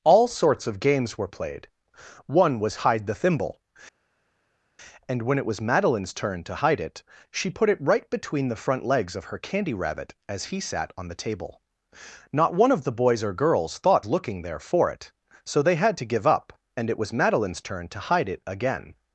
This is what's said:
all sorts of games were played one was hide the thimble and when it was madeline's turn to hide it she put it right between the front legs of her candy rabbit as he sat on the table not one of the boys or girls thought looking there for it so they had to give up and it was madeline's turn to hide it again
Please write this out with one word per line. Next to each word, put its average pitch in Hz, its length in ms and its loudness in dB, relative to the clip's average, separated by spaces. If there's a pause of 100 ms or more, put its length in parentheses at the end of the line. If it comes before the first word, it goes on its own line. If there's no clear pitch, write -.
all 208 240 8
sorts 160 380 2
of 104 140 -4
games 135 400 0
were 98 80 -2
played 76 400 -10 (580)
one 143 340 4
was 104 180 -2
hide 113 280 2
the 104 80 -2
thimble 143 480 0 (1500)
and 123 140 -2
when 131 160 2
it 135 80 -2
was 104 160 -2
madeline's 117 520 2
turn 92 300 -4
to 90 120 -8
hide 143 260 2
it 78 200 -8 (300)
she - 180 -4
put 208 200 2
it 196 100 2
right 180 300 2
between 143 400 -2
the 113 100 -4
front 131 240 0
legs 117 320 0
of 95 80 -8
her - 160 -10
candy 190 340 -4
rabbit 78 420 -4 (120)
as 98 240 -8
he 190 80 -4
sat 82 380 -6
on 90 100 -8
the 87 160 -10
table 95 380 -8 (720)
not 160 220 2
one 240 180 6
of 170 100 0
the 143 80 -2
boys 117 320 2
or 104 80 -2
girls 95 480 0
thought 180 260 4
looking 107 380 -4
there 82 160 -8
for 131 320 2
it - 200 -16 (320)
so 147 200 0
they 180 100 4
had 190 240 2
to 113 160 -6
give 110 140 0
up - 260 2 (240)
and 117 140 -2
it 107 80 -4
was 107 120 -4
madeline's 127 520 0
turn 87 260 -10
to - 220 -12
hide 165 180 2
it 90 180 -8
again 101 500 -6 (180)